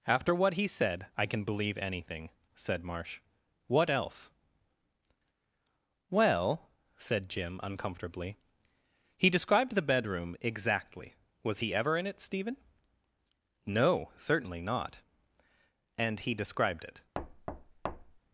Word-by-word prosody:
"After 150 +7 +4
what 195 +2 +4
he 205 - +2
said 95 - 0
I 105 - +2
can 110 -4 -2
believe 105 0 -1
anything" 90 -4 -6 0.2
said 85 - -3
Marsh, 85 -1 -7 0.5
"what - - +5
else?" - - -1 1.8
"Well," - - +3 0.3
said 95 -2 -1
Jim 90 0 -5
uncomfortably, 90 -1 -7 0.8
"he 185 - +7
described 205 +7 +4
the 190 -8 +2
bedroom 95 -10 +1
exactly. 110 -4 -1 0.3
Was 105 -2 -1
he 110 -2 -1
ever 155 +2 +3
in 175 - -1
it 200 0 -6
Stephen?" 195 +6 -3 1.1
"No; - - +3
certainly 85 -2 0
not. - - -3 1.0
And 115 -3 0
he 120 +4 -1
described 105 -3 0
it?" - - -18
105 Hz, 110 wpm, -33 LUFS, -, 1.8 s, he